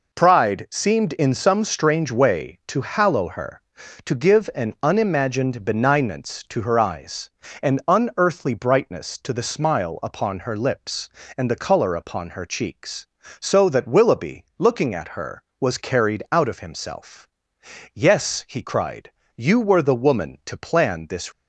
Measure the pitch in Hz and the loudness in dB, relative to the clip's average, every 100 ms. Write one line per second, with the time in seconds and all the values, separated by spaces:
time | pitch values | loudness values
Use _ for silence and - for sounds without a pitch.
0 | _ - 175 175 113 98 107 - 196 220 | _ 4 6 6 4 -2 -6 -4 0 2
1 | 208 - 139 127 196 196 214 - 156 160 | 0 2 0 4 2 2 -2 0 0 2
2 | 147 117 131 85 64 - - 143 - - | -2 2 2 2 -4 -16 -6 -6 -4 0
3 | 208 127 85 - - - _ _ - - | 2 2 -2 -6 -10 -14 _ _ -20 -18
4 | - 135 160 214 202 143 113 - 143 208 | -6 0 4 4 2 -4 -6 -2 0 2
5 | 214 151 135 127 131 123 98 107 131 147 | 2 0 0 0 -2 -2 -2 2 2 2
6 | 120 73 - - - 120 107 117 104 78 | 0 -6 -12 -16 -10 -8 0 2 2 -2
7 | 71 - - _ - - 147 135 - 196 | -12 -16 -16 _ -20 -4 -2 0 2 2
8 | 240 - 180 - 143 107 123 135 - 87 | 2 2 0 0 -6 -2 2 0 0 -12
9 | - - - 113 113 - 156 139 85 80 | -12 -10 -6 -6 -6 -4 -2 -2 -4 -6
10 | 113 - 110 95 - 104 123 - - - | -10 -6 -6 -4 -8 -4 -4 -4 -8 -12
11 | - - - - 123 117 - 190 101 85 | -12 -20 -14 -6 -2 -2 2 2 2 -2
12 | - 98 87 95 87 - 101 - - - | -6 -10 -8 -12 -10 -6 -6 -8 -14 -14
13 | - _ - - - 196 190 131 117 147 | -16 _ -20 -14 2 4 4 2 2 4
14 | 226 135 78 65 _ _ 202 226 143 87 | 4 2 -2 -12 _ _ 0 2 -4 -4
15 | - - 71 - _ _ 127 127 - 127 | -8 -10 -10 -10 _ _ -4 -2 -2 2
16 | 107 107 - 170 131 95 87 76 - - | 2 -2 -2 0 0 -4 -12 -12 -12 -12
17 | - - _ _ _ _ - - - - | -16 -20 _ _ _ _ -20 -20 -20 2
18 | 147 196 - - - 131 - 113 80 57 | 4 4 0 -8 -8 -12 -4 -4 -4 -10
19 | - _ _ - 120 240 208 185 139 120 | -18 _ _ -6 2 2 4 4 4 2
20 | 139 120 73 65 - - - 165 135 85 | 2 2 -2 -10 -14 -14 0 2 2 -2
21 | 82 90 - _ | -8 -10 -10 _